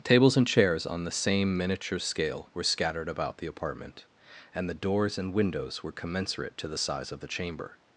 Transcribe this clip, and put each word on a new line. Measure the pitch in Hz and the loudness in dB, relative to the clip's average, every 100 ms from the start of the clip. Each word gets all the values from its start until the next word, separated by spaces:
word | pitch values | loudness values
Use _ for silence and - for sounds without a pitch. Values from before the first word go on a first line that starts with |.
Tables | - 123 131 | 8 8 10
and | 131 120 | 8 6
chairs | - 98 80 71 | 6 6 2 -2
on | 85 | -6
the | 87 | -4
same | - 104 98 98 | -2 2 2 2
miniature | 92 90 95 - 90 | 2 0 -2 -4 -4
scale | - - 78 65 - | -4 -2 -2 -4 -10
were | 87 | -6
scattered | 87 - 82 80 80 | -4 0 -2 -2 -6
about | 80 71 - | -4 -6 -6
the | |
apartment, | 82 - 78 64 67 - - _ - - - | -10 -6 -8 -6 -12 -16 -20 _ -20 -20 -12
and | 92 90 | -6 -6
the | |
doors | 82 98 101 104 - | -4 0 2 0 -2
and | 92 | -2
windows | 95 101 76 67 - | 0 0 0 -6 -8
were | 78 | -10
commensurate | - 85 90 92 - 65 - | -8 -6 -4 -4 -4 -8 -8
to | 80 | -8
the | 76 | -6
size | - 69 64 | -4 -6 -8
of | 71 | -12
the | 69 | -10
chamber. | - 87 76 - - _ | -6 -6 -6 -12 -14 _